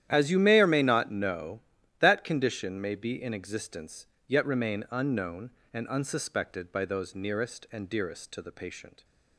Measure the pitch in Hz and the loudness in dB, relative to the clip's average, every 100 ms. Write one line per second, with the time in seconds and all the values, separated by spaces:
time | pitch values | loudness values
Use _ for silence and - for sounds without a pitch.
0 | _ 147 143 190 202 214 190 151 135 117 | _ 2 4 4 8 8 8 6 6 4
1 | - 101 98 87 78 107 _ _ _ _ | 2 -2 -2 -2 -6 -12 _ _ _ _
2 | 175 202 - 151 127 - 95 95 101 101 | 4 4 0 0 0 -2 -8 -6 -6 -4
3 | 113 - 127 107 101 107 - 87 78 - | -6 -6 -6 -8 -6 -8 -8 -12 -12 -16
4 | - _ _ 139 143 127 113 104 107 123 | -20 _ _ 0 0 -2 -2 -4 -6 -4
5 | 143 113 90 87 123 _ _ 117 113 131 | -2 -2 -4 -8 -14 _ _ -10 -4 -4
6 | 143 117 - 107 90 92 87 98 95 98 | -4 -6 -4 -4 -4 -8 -6 -6 -2 -4
7 | 90 98 101 104 120 - - 113 95 110 | -6 -8 -4 -4 -6 -8 -14 -12 -6 -4
8 | 90 - - - 85 - 92 - - - | -4 -8 -14 -14 -14 -12 -12 -12 -18 -20
9 | _ _ _ | _ _ _